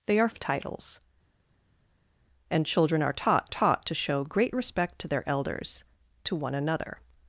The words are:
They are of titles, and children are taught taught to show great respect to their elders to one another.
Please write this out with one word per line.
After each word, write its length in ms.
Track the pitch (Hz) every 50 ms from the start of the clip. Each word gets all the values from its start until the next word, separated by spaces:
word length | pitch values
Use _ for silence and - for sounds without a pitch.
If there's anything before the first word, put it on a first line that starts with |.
| _
They 120 | - 208 214
are 100 | 226 226
of 100 | - -
titles, 600 | - - 139 139 - - - - - - - - _ _ _ _ _ _ _ _ _ _ _ _ _ _ _ _ _ _ _ _ _ _ _ _ _ _ _ _ _ _
and 160 | - 160 156
children 360 | - - 165 160 151 160 156
are 100 | 151 135
taught 380 | 143 - - - 180 131 -
taught 400 | - - - 220 180 123 - -
to 80 | - 160
show 300 | - - - 143 139 143
great 280 | 156 - 196 240 -
respect 460 | - 254 240 - - 180 175 175 - _
to 60 | -
their 200 | 151 147 127 - -
elders 560 | 143 139 139 - 67 - - - - - - _ _ _ _ _ _ _ _
to 100 | - 185
one 220 | 156 147 127 135
another. 440 | 139 143 156 160 - - - - - - _ - _ _